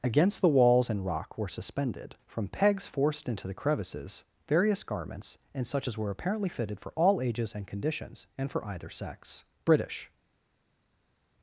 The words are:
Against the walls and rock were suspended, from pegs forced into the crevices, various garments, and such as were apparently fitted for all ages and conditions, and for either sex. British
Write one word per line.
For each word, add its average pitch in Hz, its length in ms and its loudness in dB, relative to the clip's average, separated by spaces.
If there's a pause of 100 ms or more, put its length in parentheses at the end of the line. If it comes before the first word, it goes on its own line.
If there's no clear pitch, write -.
Against 143 380 4
the 180 80 6
walls 123 400 6
and 101 160 -2
rock 82 320 -2
were 107 100 -2
suspended, - 680 -4 (100)
from 104 220 -4
pegs 202 400 2
forced 143 420 0
into 107 180 -4
the 95 60 -4
crevices, 101 720 -4 (240)
various 190 360 2
garments, 85 540 -6 (160)
and 131 140 -2
such 135 220 -2
as 110 100 -4
were 107 140 -2
apparently 196 380 -2
fitted 104 300 -4
for - 160 -12
all 175 260 4
ages 117 320 -2
and 101 140 -6
conditions, - 600 -6 (100)
and 135 120 -2
for - 140 -4
either 85 260 -6
sex. - 540 -8 (220)
British - 460 2 (1300)